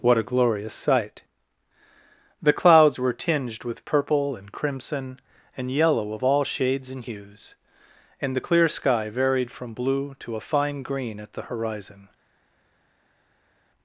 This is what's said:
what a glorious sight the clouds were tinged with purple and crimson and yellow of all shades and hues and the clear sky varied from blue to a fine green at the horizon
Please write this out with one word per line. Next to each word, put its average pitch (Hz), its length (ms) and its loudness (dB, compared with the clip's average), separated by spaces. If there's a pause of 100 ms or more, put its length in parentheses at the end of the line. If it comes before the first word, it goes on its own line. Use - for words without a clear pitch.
what 120 160 6
a 113 60 0
glorious 110 500 0
sight 120 480 0 (1200)
the 147 120 4
clouds 156 440 8
were 127 160 0
tinged 135 500 -4
with 117 220 -6
purple 143 500 0
and 101 160 -14
crimson 135 680 -6 (360)
and 127 160 -4
yellow 135 420 2
of 107 100 -4
all 139 200 4
shades 131 460 -2
and 131 160 -10
hues 101 540 -12 (640)
and 131 140 -4
the 127 120 -4
clear 170 240 4
sky 117 400 0
varied 131 420 0
from 120 220 -10
blue 135 480 -2
to 117 160 -8
a 110 60 -4
fine 143 420 -2
green 123 380 -6
at 104 120 -14
the 107 100 -8
horizon 107 680 -6 (1800)